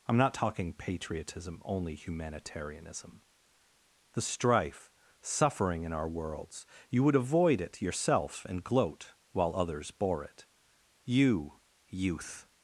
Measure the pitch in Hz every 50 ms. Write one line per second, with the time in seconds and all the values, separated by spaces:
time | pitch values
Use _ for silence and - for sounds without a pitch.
0 | _ - 117 120 131 135 - - 123 107 - - 92 82 76 - - - 92 85
1 | - - 85 80 80 - - - 85 92 82 85 - - 98 92 87 82 76 73
2 | - 95 85 80 82 78 76 76 _ - - 82 76 73 76 80 82 82 - -
3 | - - - 107 _ _ _ _ _ _ _ _ _ _ _ _ _ _ _ _
4 | _ _ _ 117 - - - - - 123 120 110 85 71 - - - - _ _
5 | _ _ _ _ - - - - 156 143 - - 101 90 87 82 82 85 82 78
6 | 78 80 82 82 80 78 76 71 - - - - - _ - - - _ - 123
7 | 135 147 143 135 123 127 151 170 180 170 135 92 87 - - - 104 87 - -
8 | - - 147 101 71 - - - - - 98 90 87 - 117 131 113 80 73 _
9 | - - - _ _ _ _ 95 87 82 - 95 90 82 78 73 73 - - _
10 | 101 95 87 73 71 - _ - - _ _ _ _ _ _ _ _ _ _ _
11 | _ 127 120 131 139 131 113 82 73 73 - _ _ _ _ _ _ _ - 92
12 | 95 95 82 73 - - - - - _ _ _